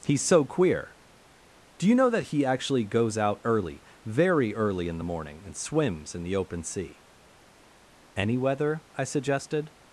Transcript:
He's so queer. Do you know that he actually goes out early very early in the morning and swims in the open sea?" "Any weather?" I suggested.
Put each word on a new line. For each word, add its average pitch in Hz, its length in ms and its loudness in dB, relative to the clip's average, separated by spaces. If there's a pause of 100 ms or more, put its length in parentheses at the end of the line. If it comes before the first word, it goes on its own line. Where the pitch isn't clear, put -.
He's 143 160 2
so 160 240 6
queer. 135 520 0 (800)
Do 165 100 0
you 233 80 6
know 254 140 4
that 208 180 0
he 143 180 0
actually 127 400 0
goes 113 320 0
out 104 260 0
early 95 400 -2 (220)
very 135 480 2
early 98 340 0
in 85 100 -4
the 85 60 -6
morning 82 440 -8
and 78 120 -14
swims 104 580 -2
in 87 80 -8
the 92 140 -2
open 87 260 -4
sea?" - 420 -10 (1080)
"Any 107 240 0
weather?" 143 460 -2 (100)
I 139 80 -4
suggested. 139 680 -4 (200)